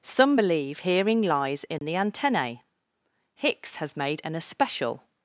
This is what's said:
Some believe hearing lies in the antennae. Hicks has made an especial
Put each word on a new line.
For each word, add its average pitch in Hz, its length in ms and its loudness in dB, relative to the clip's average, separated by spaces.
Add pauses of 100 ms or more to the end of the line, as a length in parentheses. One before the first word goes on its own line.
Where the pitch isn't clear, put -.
Some 269 380 4
believe 160 440 2
hearing 196 440 2
lies 143 420 0
in 151 220 -6
the 165 100 -4
antennae. 190 680 0 (720)
Hicks - 420 -4
has 151 200 -6
made 147 280 -2
an 156 100 -6
especial - 680 -2 (220)